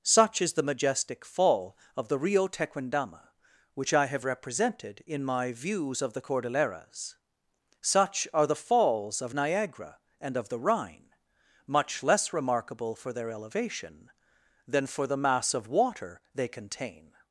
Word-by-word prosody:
Such 220 -2 +7
is 175 -3 +2
the 155 - +2
majestic 140 -1 0
fall 100 - +2 0.2
of 130 -3 -4
the 145 - +1
Rio 190 +6 +3
Tequendama, 145 -6 -4 0.5
which 135 +3 -2
I 145 -2 +6
have 140 -1 -4
represented 135 - -2
in 145 -3 -5
my 125 -1 -1
Views 135 - -3
of 130 -5 -3
the - - -6
Cordilleras; 135 - -2 0.7
such 195 0 +4
are 155 -2 +5
the 150 0 +1
falls 115 - +3
of 125 +1 -7
Niagara 160 +9 -2 0.2
and - - -6
of - - -3
the - - -5
Rhine, - - -1 0.5
much - - +1
less 210 0 +5
remarkable 120 -6 -2
for 125 +1 -9
their 115 -2 -5
elevation, 110 - -6 0.6
than 140 -2 +2
for 140 +1 -3
the 140 - -1
mass 135 -3 +3
of 110 - -3
water 225 - 0
they 130 -2 -1
contain. 80 -8 -10
140 Hz, 150 wpm, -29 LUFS, 125-180 Hz, 0.7 s, Such